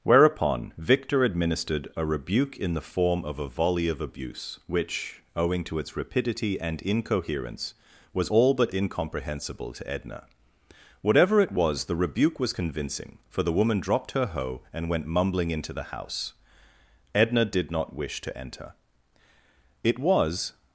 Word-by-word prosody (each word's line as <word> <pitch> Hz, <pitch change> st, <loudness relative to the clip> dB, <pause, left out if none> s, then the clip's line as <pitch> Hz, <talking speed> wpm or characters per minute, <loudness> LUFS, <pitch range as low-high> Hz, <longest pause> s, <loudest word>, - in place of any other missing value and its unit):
Whereupon -, -, +6 dB
Victor 130 Hz, -, +3 dB
administered 85 Hz, -, 0 dB
a 80 Hz, -, -1 dB
rebuke 90 Hz, -, 0 dB
in 90 Hz, -3 st, -2 dB
the 80 Hz, -, -2 dB
form 90 Hz, 0 st, 0 dB
of 75 Hz, -1 st, -6 dB
a 75 Hz, -2 st, -4 dB
volley 85 Hz, +5 st, +1 dB
of 80 Hz, -, -3 dB
abuse, 65 Hz, -2 st, -8 dB
which, 85 Hz, -1 st, -3 dB
owing 85 Hz, +1 st, +1 dB
to 80 Hz, -, -4 dB
its 75 Hz, -, -6 dB
rapidity 115 Hz, -5 st, -1 dB
and 80 Hz, -1 st, -4 dB
incoherence, 100 Hz, -, -2 dB, 0.4 s
was 90 Hz, -2 st, 0 dB
all 120 Hz, +5 st, +6 dB
but 120 Hz, -7 st, +2 dB
incomprehensible 80 Hz, -9 st, -4 dB
to -, -, -11 dB
Edna. -, -, -8 dB, 0.7 s
Whatever 185 Hz, -, +7 dB
it 195 Hz, -, +3 dB
was, 75 Hz, -6 st, +1 dB
the 85 Hz, -, -2 dB
rebuke 90 Hz, -, +2 dB
was 125 Hz, -4 st, 0 dB
convincing, 75 Hz, -7 st, -5 dB
for -, -, -1 dB
the 85 Hz, -, 0 dB
woman 105 Hz, +1 st, +3 dB
dropped -, -, 0 dB
her -, -, +1 dB
hoe 65 Hz, -1 st, -5 dB
and 85 Hz, 0 st, -5 dB
went 80 Hz, -3 st, -1 dB
mumbling 90 Hz, +1 st, +1 dB
into 80 Hz, -2 st, -4 dB
the -, -, -6 dB
house. -, -, -6 dB, 0.8 s
Edna 115 Hz, +2 st, +5 dB
did 90 Hz, -6 st, -1 dB
not 80 Hz, -1 st, -3 dB
wish -, -, -4 dB
to -, -, -7 dB
enter. 65 Hz, 0 st, -12 dB, 1.1 s
It 115 Hz, +1 st, +3 dB
was 130 Hz, -, +2 dB
85 Hz, 155 wpm, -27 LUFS, 80-110 Hz, 1.1 s, Whatever